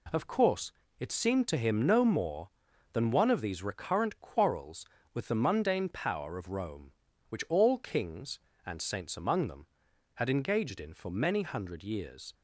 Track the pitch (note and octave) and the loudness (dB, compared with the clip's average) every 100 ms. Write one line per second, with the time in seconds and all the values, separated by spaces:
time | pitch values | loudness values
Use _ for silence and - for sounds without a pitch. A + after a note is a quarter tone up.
0 | - D#3+ - - A3 - - _ _ _ | -2 -4 -2 4 4 4 -6 _ _ _
1 | B2+ - A3+ C4 A#3+ C#3 A2+ G#2+ C#3 A3+ | -6 0 2 4 2 2 2 4 4 6
2 | A#3+ D3+ E2+ D2+ E2 _ _ _ _ A#2 | 6 4 0 -4 -10 _ _ _ _ 0
3 | A2+ C3 A#3 G#3+ G#2+ F2+ G2+ - - G3 | 2 4 4 2 0 -4 -6 -6 -2 0
4 | A3 - - - G3 F2 C#2+ E2 - _ | 0 -4 -4 2 2 2 -8 -16 -18 _
5 | _ B2 - A2+ C3+ A3 G3+ F#3+ F#3+ - | _ -8 -2 2 2 2 2 0 -2 -4
6 | - E2 D2 F2+ F2 F#2+ E2+ D2 C#2 _ | -4 -4 -6 -8 -6 -6 -4 -8 -16 _
7 | _ _ _ A2+ - E3+ A3+ B3 - D#3 | _ _ _ -10 0 4 6 4 -2 -2
8 | F2 E2 C#3+ - _ _ - E2 - G2+ | -2 -8 -12 -14 _ _ -10 -8 -4 -6
9 | E2 - F#2 F3 A#2+ C#2 - _ _ _ | -6 -4 0 0 0 -6 -18 _ _ _
10 | _ - A#2+ C#3 C#3 G#3 D3 G2 D#2 E2+ | _ -4 0 0 0 -2 -2 -8 -12 -10
11 | F#2 F#2 D#3 G#3 F3 B2 F#2 E2+ F#2+ A2 | -6 -2 0 0 -2 -6 -6 -8 -6 -6
12 | D2+ C2 - _ | -6 -12 -18 _